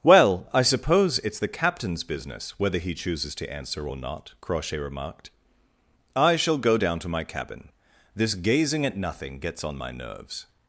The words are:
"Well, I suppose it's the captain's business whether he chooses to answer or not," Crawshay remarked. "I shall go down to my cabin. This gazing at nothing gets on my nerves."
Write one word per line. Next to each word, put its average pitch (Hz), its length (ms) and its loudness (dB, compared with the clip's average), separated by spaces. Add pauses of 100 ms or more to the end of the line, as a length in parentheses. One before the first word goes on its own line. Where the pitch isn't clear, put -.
"Well, 127 480 8
I 127 120 4
suppose 156 560 4
it's - 180 -6
the 104 100 -2
captain's 123 560 -2
business 69 540 -10
whether 95 220 0
he 85 160 -4
chooses 73 400 -4
to - 180 -8
answer 71 340 -8
or 67 120 -6
not," 65 440 -10
Crawshay 80 360 -4
remarked. 71 540 -8 (840)
"I 160 220 4
shall 156 200 0
go 117 200 4
down 87 240 0
to 87 100 -8
my 82 160 -2
cabin. 57 460 -10 (440)
This 107 200 0
gazing 139 500 0
at 101 140 -4
nothing 71 400 -6
gets 82 260 -6
on 71 140 -6
my 64 160 -8
nerves." 60 540 -12 (220)